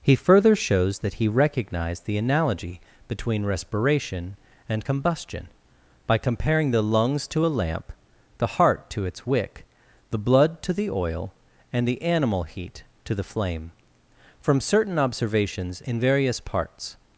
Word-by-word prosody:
He 135 - +6
further 200 - +7
shows 95 - +1
that 100 -5 -4
he 110 - 0
recognized 100 - 0
the 105 - -2
analogy 110 - 0 0.3
between 110 -3 -3
respiration 100 -2 -1 0.3
and 110 -1 -3
combustion, 140 +6 -3 0.6
by 115 - +4
comparing 135 +6 0
the 115 -2 +3
lungs 115 +6 +1
to 160 +1 +1
a 165 -2 +1
lamp, 85 -9 -4 0.5
the - - +1
heart - - +2
to 100 - -4
its 90 - -9
wick, - - -2 0.4
the 115 - -2
blood 140 +9 +4
to 185 - -1
the 205 +2 -3
oil, 85 -3 -4 0.4
and 120 0 0
the 125 - -1
animal 140 - +1
heat 90 +3 -13 0.2
to - - -3
the - - -4
flame. 85 -6 -5 0.7
From 140 -2 +2
certain 205 - +2
observations 105 -8 -1
in 120 -3 -3
various 130 -1 +2
parts - - -6
115 Hz, 145 wpm, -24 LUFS, 95-145 Hz, 0.7 s, further